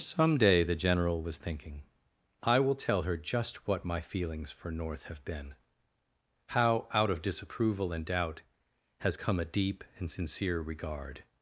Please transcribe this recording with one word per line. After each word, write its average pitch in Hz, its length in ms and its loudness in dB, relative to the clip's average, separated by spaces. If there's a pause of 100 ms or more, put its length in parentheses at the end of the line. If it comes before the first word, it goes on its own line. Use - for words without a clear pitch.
"Some 160 340 4
day," 95 260 8
the 85 120 2
general 87 460 2
was 80 160 -6
thinking, 76 460 -8 (580)
"I 120 180 4
will 139 160 2
tell 98 280 0
her 85 140 -2
just - 500 -4
what 95 180 0
my 85 160 -2
feelings 80 500 -4
for - 200 -8
North 80 320 -6
have - 200 -12
been, 69 320 -10 (920)
how 117 440 2
out 107 180 4
of 85 120 0
disapproval 98 720 -2
and 80 120 -4
doubt 87 380 -2 (600)
has 98 140 2
come 95 260 -2
a 85 60 0
deep 95 380 -2 (140)
and 87 120 -4
sincere 87 520 -2
regard." 76 600 -8 (180)